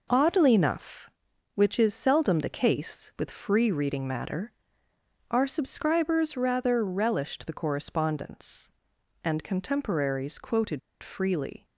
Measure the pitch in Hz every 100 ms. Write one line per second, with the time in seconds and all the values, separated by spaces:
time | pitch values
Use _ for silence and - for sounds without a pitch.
0 | _ 254 311 381 294 220 147 - - -
1 | - _ _ _ _ - 202 - 220 -
2 | 262 294 285 165 127 - 240 139 160 -
3 | - - 160 - - 208 240 151 143 139
4 | 131 127 127 147 220 _ _ _ _ _
5 | _ _ _ 240 269 - 262 - 302 330
6 | 320 320 320 254 254 247 247 240 202 180
7 | 226 185 143 - - - 156 143 - 165
8 | 156 151 - - - - - _ _ _
9 | _ _ 170 156 - 185 - 285 247 165
10 | 139 135 139 - - 226 220 139 _ _
11 | - - 190 170 135 - _